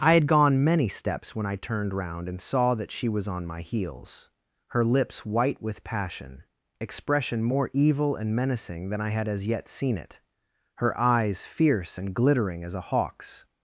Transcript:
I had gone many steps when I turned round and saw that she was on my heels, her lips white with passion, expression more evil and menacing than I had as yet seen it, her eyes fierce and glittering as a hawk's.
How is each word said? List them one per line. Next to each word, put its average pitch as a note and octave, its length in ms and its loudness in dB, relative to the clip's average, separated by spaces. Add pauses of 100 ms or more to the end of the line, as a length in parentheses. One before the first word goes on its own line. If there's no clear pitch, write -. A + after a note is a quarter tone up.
I D#3+ 120 8
had D#3+ 100 6
gone C#3+ 380 6
many D#3 240 4
steps - 480 -4
when A2 100 -2
I G2+ 100 -2
turned G#2 380 -4
round F2 340 -4
and F2+ 140 -6
saw B2 320 2
that A2 160 -4
she - 180 -4
was G#2+ 200 0
on F2+ 180 -2
my E2+ 160 -8
heels, E2 680 -6 (380)
her A#2+ 140 0
lips B2 440 0
white A#2 340 0
with G#2+ 220 -6
passion, F2 580 -8 (380)
expression B2 640 -2
more C3 280 0
evil D3 440 2
and A2 200 -2
menacing A#2 540 -2
than G2+ 100 -2
I G#2+ 120 -2
had A2 160 -2
as G2+ 180 -2
yet A2 220 -2
seen B2 320 0
it, - 200 -14 (580)
her A#2+ 200 -2
eyes A#2 480 2
fierce A#2+ 540 0
and F#2+ 160 -6
glittering A2+ 500 2
as F2 100 -6
a F#2+ 60 -4
hawk's. - 640 -4 (200)